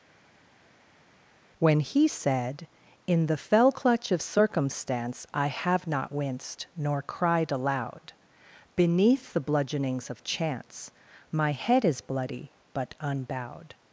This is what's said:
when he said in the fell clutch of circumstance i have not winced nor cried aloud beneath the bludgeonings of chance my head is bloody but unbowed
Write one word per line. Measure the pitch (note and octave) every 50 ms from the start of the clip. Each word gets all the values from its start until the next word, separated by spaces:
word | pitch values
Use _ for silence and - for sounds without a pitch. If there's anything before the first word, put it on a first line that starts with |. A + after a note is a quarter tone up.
| _ _ _ _ _ _ _ _ _ _ _ _ _ _ _ _ _ _ _ _ _ _ _ _ _ _ _ _ _ _ _
when | _ E3+ D#3+ D3+ D3+
he | C#3+ - - C#4 D4+
said | D4+ - - - C#3+ C3 B2+ B2 B2 C#3+ D3 E3 _ _ _ _ _ _ _ _
in | - F3 E3 E3
the | D3 D#3+
fell | - - - G#3+ A3 A#3+ C4+
clutch | C4 - - B3+ A#3+ A#3 - -
of | F3+ E3
circumstance | - - - G#3 G#3+ G#3+ - E3+ C#3 C3+ - - - - B2+ A#2+ A#2+ A#2+ B2 - - _
i | - D3 C#3+
have | C#3+ C#3 - - F3+ F3+ F3+ -
not | E3 D3+ C3+ C3 -
winced | C#3+ D3 C#3+ C#3 B2+ B2+ - - - - - _ _
nor | E3 D3 D3 D3 C#3
cried | - - - - F3+ E3+ E3+ E3 E3 D3+
aloud | C#3+ B2+ B2+ C#3 C#3 C3 A#2+ - - - _ - - _ _ _ _ _ - - - - _ _ _
beneath | - F3 E3+ E3+ F3+ G3 A#3 C4 C4+ - - -
the | E3
bludgeonings | C3+ - D3 D3 C#3+ B2+ D3+ C#3+ C#3 C3 B2+ B2+ A#2+ -
of | B2 - _
chance | - - - E3 D#3 C3+ A#2 - _ - - - - _ _ _ - - - - _
my | - D#3 D3+ D3+
head | C#3+ - - - A#3+ C4 B3
is | F3+ C3+ -
bloody | - - C3+ C3 C3 B2 B2 B2+ D3 - _ _ _ _ _
but | C#3+ B2+ - - _
unbowed | D3+ C#3+ C#3 C3+ B2+ - C3+ C3 B2 B2 D3+ D#3+ E3 D3+ - _ _ _